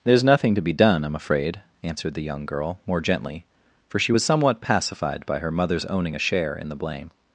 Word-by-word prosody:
"There's 125 0 +6
nothing 135 -5 +5
to 105 - -1
be 85 - 0
done, 85 -3 +5
I'm 75 +1 -4
afraid," 75 +5 -2 0.2
answered 85 -3 -6
the 80 - -5
young 75 -1 -7
girl, 75 +5 -5
more 90 -2 -1
gently, - - -3 0.4
for - - -3
she 115 - +3
was 115 -1 +4
somewhat 140 -4 +3
pacified - - -1
by - - -3
her 80 -1 -4
mother's 90 -1 -1
owning 85 -5 -3
a 75 - -7
share - - 0
in - - -10
the 75 - -8
blame. 70 -1 -8
85 Hz, 220 wpm, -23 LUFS, 75-110 Hz, 0.4 s, There's